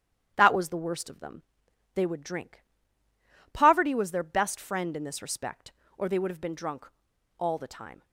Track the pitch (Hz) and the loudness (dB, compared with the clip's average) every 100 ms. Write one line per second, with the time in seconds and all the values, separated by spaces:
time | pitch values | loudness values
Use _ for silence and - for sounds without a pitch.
0 | _ _ _ - 202 190 170 175 165 170 | _ _ _ 6 6 6 -2 -4 -4 -6
1 | - - 71 - _ _ _ _ _ - | -8 -12 -16 -16 _ _ _ _ _ -2
2 | 180 160 143 175 - - _ _ _ _ | -2 -2 -6 -8 -8 -20 _ _ _ _
3 | _ _ _ - - - 294 339 294 254 | _ _ _ -20 -18 6 8 8 2 0
4 | 190 175 160 190 196 - - 190 175 151 | 0 -2 0 0 0 -4 -6 -4 -2 -4
5 | 147 - - - 120 - - _ _ - | -6 -8 -8 -6 -8 -10 -20 _ _ -6
6 | 190 190 185 170 170 160 165 143 - _ | -2 0 -2 -4 -8 -6 -6 -8 -14 _
7 | _ _ _ _ 175 160 135 - 101 62 | _ _ _ _ -2 -2 -8 -14 -16 -18
8 | _ | _